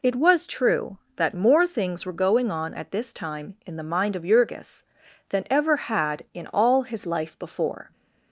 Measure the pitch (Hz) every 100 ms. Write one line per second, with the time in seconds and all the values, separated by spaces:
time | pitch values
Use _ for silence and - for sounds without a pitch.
0 | 254 247 330 359 - - 233 165 - 196
1 | _ - 156 175 208 302 349 247 185 175
2 | 185 170 185 226 240 160 160 170 156 202
3 | 247 - 160 151 151 190 - 160 156 170
4 | 208 185 170 226 226 - - - _ _
5 | - _ _ 196 - 277 311 294 - 208
6 | 151 151 - 214 - - 233 262 262 226
7 | 180 165 160 - 165 - 156 - - _
8 | _ _ _